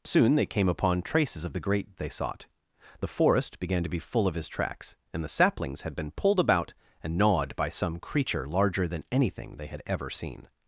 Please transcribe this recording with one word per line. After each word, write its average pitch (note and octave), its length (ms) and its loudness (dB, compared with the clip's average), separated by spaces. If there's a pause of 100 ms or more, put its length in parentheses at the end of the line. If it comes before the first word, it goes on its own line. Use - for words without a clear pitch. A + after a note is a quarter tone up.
Soon C#3 320 6
they A#2 120 2
came G2 200 2
upon F2+ 360 2
traces C3+ 420 -2
of D2+ 80 -4
the F2+ 60 -2
great G2+ 380 -2
they D2+ 120 -6
sought. - 360 -6 (540)
The - 80 -2
forest C3 520 2
began F2+ 220 0
to E2+ 80 -2
be E2+ 80 -2
full G2+ 300 0
of E2 60 0
his E2 140 -4
tracks, - 480 -6 (180)
and D#2+ 100 -2
the D2+ 40 -6
saplings D#3 540 0
had D#2 140 -6
been D2+ 160 -4
pulled G3 280 2
about G2 340 2 (280)
and E2 140 -2
gnawed F2 400 2
by D2+ 140 -2
some E2+ 300 -2
creature F2+ 460 -2
larger F#2 420 2
than D#2+ 220 -6
anything A#2 460 -2
they D2+ 100 -8
had D2+ 200 -10
ever D2 240 -4
seen. B1+ 380 -10 (200)